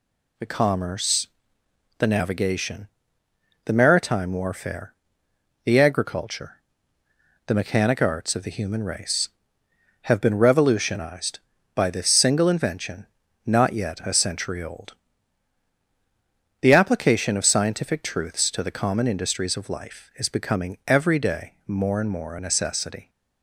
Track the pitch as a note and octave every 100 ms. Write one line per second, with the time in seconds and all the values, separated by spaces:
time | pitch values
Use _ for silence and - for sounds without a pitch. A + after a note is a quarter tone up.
0 | _ _ _ _ A2+ - G#2+ F#2 F2+ F#2+
1 | - - - _ _ _ _ _ _ _
2 | A2 G#2 F#2 F#2 F#2+ F#2 - G2+ G#2 _
3 | _ _ _ _ _ _ - A2 C3 F3
4 | - G#2 F2+ F#2 F#2 F#2 - F2 F#2 _
5 | _ _ _ _ _ _ - A#2+ D3 C#3
6 | A2 F2 - - - - _ _ _ _
7 | _ _ _ _ - G#2 G2 A2+ G#2+ -
8 | A2 E2 - F#2 F2+ - G2 A2 G2+ D#2+
9 | G2+ - - _ _ _ _ _ _ _
10 | - A2 A#2+ G2+ A#2+ C3+ C#3+ G#2+ - F2
11 | E2 F#2 - - _ _ _ - F#2 F2+
12 | - - C3 D3 E3+ F3 G#2 F2 - F#2
13 | - _ _ _ - A2+ B2+ A2+ F2 E2
14 | G2+ F2+ - E2+ - F2+ E2 E2+ - -
15 | _ _ _ _ _ _ _ _ _ _
16 | _ _ _ _ _ _ C3 D3 G3 B3
17 | - A2+ - G2+ - G#2+ G#2 A2 - D#3
18 | - - D#2+ - - - F2+ - G2+ G2+
19 | B2 F#2+ F#2 - F#2 - G2 F2 - -
20 | - - A2+ A2+ - G2+ F2+ F#2+ - C3+
21 | E3 D#3 A2+ E2 E2+ _ - G2 G2 G2+
22 | G#2+ F2+ D#2+ E2+ F2+ - D2+ - - -
23 | - _ _ _